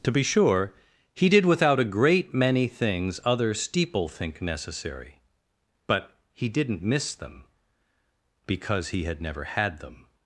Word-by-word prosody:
To - - +1
be 140 - +2
sure, 100 - +3 0.4
he 185 - +3
did 205 0 +7
without 160 -5 +5
a 130 - +3
great 145 - +3
many 130 0 +3
things 100 -7 -3
other 120 -2 +1
steeple 170 - -1
think 80 +1 -9
necessary, 85 -4 -8 0.6
but - - -2 0.2
he 120 - -4
didn't 115 - -2
miss 140 +9 -1
them, - - -16 1.0
because - - -3
he 90 - -4
had 80 -1 -7
never 75 -3 -7
had 100 0 -2
them. - - -18
120 Hz, 145 wpm, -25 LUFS, 90-145 Hz, 1.0 s, did